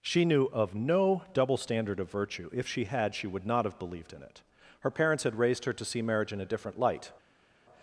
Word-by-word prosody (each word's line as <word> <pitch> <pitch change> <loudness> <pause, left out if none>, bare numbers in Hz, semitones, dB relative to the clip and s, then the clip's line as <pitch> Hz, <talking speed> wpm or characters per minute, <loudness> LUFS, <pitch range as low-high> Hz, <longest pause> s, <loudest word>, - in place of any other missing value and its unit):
She 175 -1 +3
knew 145 -5 +5
of 110 -7 -1
no 180 - +3
double 130 0 +3
standard 115 -5 -2
of 95 -4 -4
virtue. 100 -3 -5
If 125 +1 -4
she 125 -2 -2
had 105 +1 -1
she 105 - -4
would 95 0 -7
not 120 +1 +2
have 100 - -5
believed 90 -3 -11
in - - -17
it. - - -21 0.4
Her - - -1
parents 155 -3 +2
had 110 - 0
raised 120 +2 +2
her 125 - 0
to - - -9
see 120 - -2
marriage 110 -2 0
in 100 - -6
a - - -6
different - - -6
light. - - 0
115 Hz, 230 wpm, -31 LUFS, 100-130 Hz, 0.4 s, knew